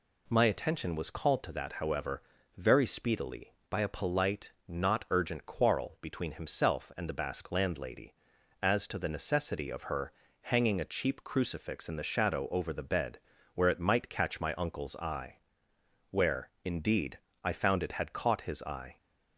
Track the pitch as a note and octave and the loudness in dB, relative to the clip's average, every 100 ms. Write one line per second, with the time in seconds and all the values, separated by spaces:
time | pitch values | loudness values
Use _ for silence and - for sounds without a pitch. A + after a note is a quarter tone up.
0 | _ _ - A#2 A#2 - - E3+ F2+ D#2+ | _ _ 0 4 4 4 -2 -2 -2 -2
1 | D#2 - D3 C3+ - D2 C#2 - D#2 D2 | -4 0 2 2 0 -6 -6 -2 0 0
2 | C#2 C#2 _ _ _ - F#2 C3+ A#2+ - | -2 -6 _ _ _ 0 6 6 4 0
3 | A#2+ A2 C2 A#1+ - _ _ G2+ G#2 - | -2 -2 -2 -6 -12 _ _ -2 -2 0
4 | F#2 F#2 F#2+ G2+ - _ - E2+ F#2+ A2 | 0 2 2 0 -10 _ -8 0 2 0
5 | - F#2 F2+ D#2+ - - A#2+ D2+ B1+ - | 2 2 2 -4 -10 2 4 4 -2 -8
6 | E2 - E2+ D2+ D#2+ - C3+ C#2 - - | -12 -4 -6 -4 -4 2 2 2 -6 -6
7 | E2+ D2+ C#2+ - - F2+ F#2+ D2+ C2 - | -4 -2 -4 -4 -2 0 0 -2 -8 -10
8 | A1 _ _ _ _ _ F#2+ G#2 - F#2+ | -16 _ _ _ _ _ 2 2 0 -2
9 | E2 D2+ - D3 - E2+ C#2 B1 - C#2+ | -2 -2 0 0 0 -4 -4 -6 -4 -4
10 | C#2 _ _ _ - B2 A#2+ F#2+ D#2 - | -4 _ _ _ 0 2 4 2 -2 -2
11 | C3 - - C3+ C3 - - C2+ - D#2+ | -2 -2 -2 0 0 -4 -8 -8 -6 -4
12 | D2 - G#2+ D2+ C#2 F#2 E2 D2 C#2+ F2+ | -2 0 2 0 0 -2 -2 -4 0 0
13 | B1+ - _ _ _ - F2+ E2 F2+ A#2 | 0 -8 _ _ _ 2 2 4 4 2
14 | - - E2 - D#2+ D2 F2 - C#2+ - | 0 -2 -2 0 -2 0 -2 -2 -6 -4
15 | D#2+ D2 C2 - _ _ _ _ _ _ | -4 -4 -8 -16 _ _ _ _ _ _
16 | _ G2 F2 C2+ - _ F2+ E2+ F2+ A2 | _ 2 4 2 -6 _ -4 0 2 2
17 | C2+ - _ _ F#2 - G2+ F#2+ E2 - | 0 -8 _ _ -6 0 2 2 0 -4
18 | F2 - A#2+ G#2+ - D#2 D2+ C#2 C2 - | -4 0 0 0 -2 -6 -4 -8 -10 -18
19 | _ _ _ | _ _ _